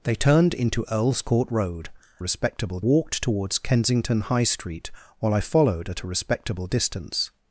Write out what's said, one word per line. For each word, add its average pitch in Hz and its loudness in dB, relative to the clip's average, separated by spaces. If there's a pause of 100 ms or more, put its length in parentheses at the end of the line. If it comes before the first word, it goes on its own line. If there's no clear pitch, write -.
They 117 0
turned 160 6
into 117 0
Earl's 113 0
Court 120 0
Road 90 -2 (300)
respectable 90 -4
walked 135 2
towards 101 0
Kensington 120 2
High 120 0
Street, - -4 (280)
while 107 0
I 104 2
followed 117 2
at 90 -6
a 92 -8
respectable 92 -4
distance. - -4 (200)